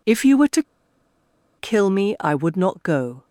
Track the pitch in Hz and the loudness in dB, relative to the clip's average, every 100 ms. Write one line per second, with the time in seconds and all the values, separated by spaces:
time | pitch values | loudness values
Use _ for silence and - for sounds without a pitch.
0 | - 226 269 269 294 - - _ _ _ | 0 2 4 4 2 0 -6 _ _ _
1 | _ _ _ _ _ _ - 220 196 190 | _ _ _ _ _ _ -4 0 0 0
2 | 202 - 156 147 165 175 185 - - 147 | -2 -4 -4 -2 -2 0 -2 -2 -4 -4
3 | 123 127 _ | -4 -12 _